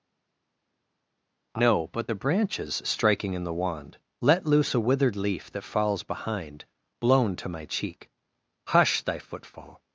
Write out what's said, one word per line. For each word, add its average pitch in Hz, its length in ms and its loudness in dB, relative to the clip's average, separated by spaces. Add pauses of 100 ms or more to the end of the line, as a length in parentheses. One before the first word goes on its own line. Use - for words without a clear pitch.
(1600)
No, 107 360 4
but - 160 -4
the 117 80 -2
branches 135 720 -2
striking 104 500 0
in 90 100 -2
the 85 100 -2
wand 82 440 -4 (220)
Let 165 240 4
loose 147 300 2
a 123 60 2
withered 123 360 0
leaf 101 360 -4
that 101 120 -6
falls 107 380 -2
behind 87 640 -6 (360)
Blown 120 360 4
to - 120 -8
my 82 180 -6
cheek. - 460 -8 (580)
Hush, - 340 2
thy 82 160 -4
footfall! - 640 -14 (120)